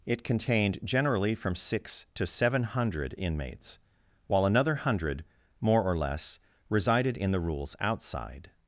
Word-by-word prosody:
It 120 0 -2
contained 110 -5 +1
generally 120 -6 +2
from 95 -4 -3
six 90 - 0
to - - -1
seven 120 +2 +3
hundred 110 - -2
inmates, 75 -9 -6 0.5
while 95 0 +3
another 125 +10 +4
hundred 85 - -2 0.3
more 110 0 +4
or 90 -3 0
less 70 0 -2 0.3
resided 115 +5 +3
in 95 -1 -1
the 95 -2 +1
rules 75 -4 -4
outside. 90 +2 -4
100 Hz, 140 wpm, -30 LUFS, 85-120 Hz, 0.5 s, another